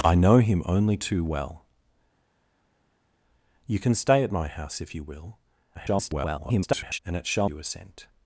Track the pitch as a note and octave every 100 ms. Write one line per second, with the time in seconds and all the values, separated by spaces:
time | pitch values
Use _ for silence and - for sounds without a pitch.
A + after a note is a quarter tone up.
0 | E2+ F2 F2+ B2 A2 F2+ - F#2 G#2+ G2+
1 | - F#2+ E2 D2+ C#2 E2 _ _ _ _
2 | _ _ _ _ _ _ _ _ _ _
3 | _ _ _ _ _ _ - G#2 B2+ A2+
4 | - C#3 B2+ F#2 D2+ - D2+ - D2+ E2
5 | D2+ D2 F2 - _ _ _ - - G2+
6 | - D2 D#2 D2+ - A2 F#2 - - -
7 | F2 E2+ - - G2+ D2 D#2 - - -
8 | - _